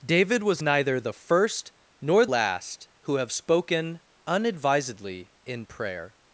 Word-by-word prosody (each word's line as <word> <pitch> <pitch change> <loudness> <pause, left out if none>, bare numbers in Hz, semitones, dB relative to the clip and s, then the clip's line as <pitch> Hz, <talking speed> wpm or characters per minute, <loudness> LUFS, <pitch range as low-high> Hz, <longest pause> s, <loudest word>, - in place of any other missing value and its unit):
David 190 - +3
was 195 -6 0
neither 140 -3 +2
the - - -5
first 200 +6 0 0.3
nor 185 - +5
last - - -2
who 145 -3 -2
have 125 -4 -3
spoken 165 - 0 0.3
unadvisedly 140 - -2
in 120 -4 -10
prayer. - - -9
155 Hz, 125 wpm, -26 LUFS, 130-180 Hz, 0.3 s, nor